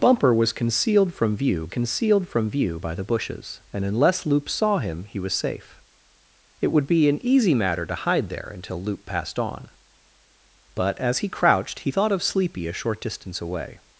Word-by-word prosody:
Bumper 190 Hz, -, +6 dB
was 115 Hz, 0 st, +3 dB
concealed 175 Hz, -, +2 dB
from 110 Hz, -7 st, 0 dB
view 90 Hz, -12 st, 0 dB
concealed 180 Hz, -, +1 dB
from 110 Hz, -2 st, -1 dB
view 90 Hz, -12 st, -1 dB
by 85 Hz, -1 st, -5 dB
the 95 Hz, -, -5 dB
bushes, 115 Hz, +3 st, -4 dB
and 100 Hz, -1 st, -3 dB
unless 130 Hz, -, +3 dB
Loup 145 Hz, -1 st, +1 dB
saw 210 Hz, -2 st, +2 dB
him 85 Hz, +3 st, -5 dB
he 105 Hz, -1 st, -8 dB
was 95 Hz, 0 st, -2 dB
safe. -, -, -5 dB, 0.8 s
It -, -, +1 dB
would 150 Hz, -3 st, +2 dB
be 160 Hz, -2 st, +4 dB
an 145 Hz, 0 st, +1 dB
easy 245 Hz, -, +5 dB
matter 90 Hz, -8 st, 0 dB
to -, -, -5 dB
hide -, -, 0 dB
there -, -, -8 dB
until 90 Hz, 0 st, -9 dB
Loup 100 Hz, +1 st, -5 dB
passed -, -, -5 dB
on. -, -, -4 dB, 1.0 s
But 95 Hz, +1 st, -1 dB
as 125 Hz, 0 st, +1 dB
he 205 Hz, -, -3 dB
crouched 175 Hz, -2 st, +2 dB
he 135 Hz, -, -2 dB
thought 200 Hz, +8 st, +2 dB
of 190 Hz, -, 0 dB
Sleepy 170 Hz, -, 0 dB
a -, -, -5 dB
short 110 Hz, +3 st, -4 dB
distance 95 Hz, -5 st, -6 dB
away. 85 Hz, 0 st, -7 dB
115 Hz, 190 wpm, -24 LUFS, -, 1.0 s, Bumper